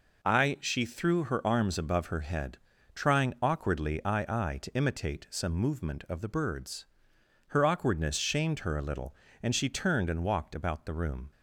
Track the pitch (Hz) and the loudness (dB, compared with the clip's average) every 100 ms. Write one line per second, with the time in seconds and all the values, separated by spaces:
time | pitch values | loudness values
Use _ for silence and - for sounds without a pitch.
0 | _ _ 95 117 143 - - 127 113 - | _ _ 2 4 4 0 -2 -2 -2 0
1 | 170 175 143 127 110 117 104 87 78 87 | 0 2 0 0 4 4 4 0 0 0
2 | 80 82 76 85 67 - _ _ _ - | 0 -4 -2 -4 -4 -10 _ _ _ -2
3 | 147 139 127 - 127 160 - 80 76 76 | 2 4 2 0 0 0 0 0 0 0
4 | 98 107 - 113 90 69 - 123 139 - | 0 -2 0 -2 -2 -4 -4 0 0 0
5 | 76 73 - - 92 85 123 147 80 71 | -4 -4 -8 -6 -2 0 0 -2 -6 -6
6 | - 85 107 160 143 69 65 - - _ | -6 -6 -4 -4 -4 -6 -10 -14 -16 _
7 | _ _ _ _ _ 143 147 175 135 82 | _ _ _ _ _ 4 4 4 2 2
8 | 78 73 - 147 160 151 85 76 71 71 | 2 0 0 0 0 0 0 -2 -2 -4
9 | 64 - - - 117 - 135 - 190 143 | -6 -12 -20 -4 -2 0 0 0 0 2
10 | 85 82 90 98 - 80 85 76 - 80 | 2 0 0 0 -2 -4 -2 -4 -4 -2
11 | 82 65 71 _ | -2 -4 -10 _